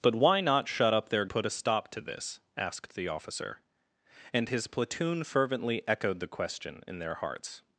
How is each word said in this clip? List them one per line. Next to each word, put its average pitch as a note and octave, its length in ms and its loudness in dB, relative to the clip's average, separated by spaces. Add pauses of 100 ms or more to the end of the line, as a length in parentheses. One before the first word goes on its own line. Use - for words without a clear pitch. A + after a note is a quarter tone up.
'But A#2 140 6
why F3 260 6
not C#3 260 4
shut A2+ 260 4
up A2 160 2
their G#2 200 2
put G#2+ 160 -2
a G#2+ 60 -2
stop - 400 0
to A2 100 -10
this?' - 400 -10 (160)
asked - 380 -6
the F2+ 140 -4
officer, - 520 -8 (720)
and A#2 160 0
his A#2 180 -2
platoon E3 560 -2
fervently B2+ 640 0
echoed G2+ 340 0
the F2+ 80 -4
question - 580 -6
in F2+ 120 -10
their D#2+ 180 -4
hearts. - 460 -8 (160)